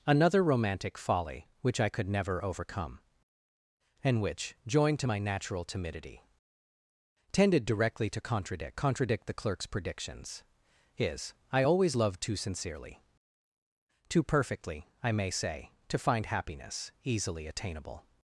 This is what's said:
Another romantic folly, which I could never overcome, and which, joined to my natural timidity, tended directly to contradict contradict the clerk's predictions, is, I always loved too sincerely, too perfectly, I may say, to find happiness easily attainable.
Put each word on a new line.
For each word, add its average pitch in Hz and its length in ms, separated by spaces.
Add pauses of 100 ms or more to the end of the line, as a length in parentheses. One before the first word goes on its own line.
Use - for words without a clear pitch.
Another 165 360
romantic 110 540
folly, 82 500 (140)
which - 180
I 110 80
could 104 220
never 95 340
overcome, 85 580 (1000)
and 123 160
which, - 360 (100)
joined 147 360
to 139 60
my 110 140
natural 98 460
timidity, 82 580 (1080)
tended 185 320
directly 110 460
to - 100
contradict 87 560
contradict 123 500
the - 80
clerk's - 320
predictions, - 800 (520)
is, 78 380 (160)
I 131 140
always 165 340
loved 107 240
too - 160
sincerely, 82 680 (1040)
too 170 120
perfectly, 101 680 (120)
I 117 120
may 98 180
say, 78 400 (160)
to - 100
find 117 280
happiness - 680 (140)
easily 98 420
attainable. 76 580 (180)